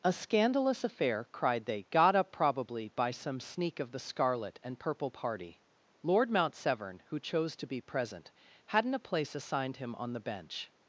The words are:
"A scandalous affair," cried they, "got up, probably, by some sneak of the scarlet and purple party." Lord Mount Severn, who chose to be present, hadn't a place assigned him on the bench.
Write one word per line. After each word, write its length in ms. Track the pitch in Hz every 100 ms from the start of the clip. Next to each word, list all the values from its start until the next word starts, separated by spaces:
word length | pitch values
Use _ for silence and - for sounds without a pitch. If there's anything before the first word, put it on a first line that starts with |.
"A 80 | 180
scandalous 720 | 180 - 214 226 277 269 254
affair," 420 | 226 - 139 107 117
cried 360 | - 135 120 110
they, 160 | 104
"got 320 | - 160 175
up, 160 | 190 185
probably, 580 | - 151 131 120 117 107
by 220 | - 123
some 280 | 127 151 131
sneak 400 | - - 175 -
of 120 | 127
the 80 | 127
scarlet 600 | - - 131 123 101 -
and 160 | 127 127
purple 320 | 160 147 135
party." 520 | - 123 107 87 - _ _ _ _
Lord 280 | 156 190 247
Mount 260 | 208 160 -
Severn, 460 | 151 120 98 92 _
who 120 | 151
chose 340 | - 165 160 -
to 80 | 135
be 160 | 127
present, 500 | - 139 117 90 - _ - - -
hadn't 260 | 208 233
a 60 | 262
place 360 | - 170 143 143
assigned 400 | - 143 131 131
him 180 | 123 113
on 180 | 120
the 60 | 120
bench. 500 | 107 101 82 - - _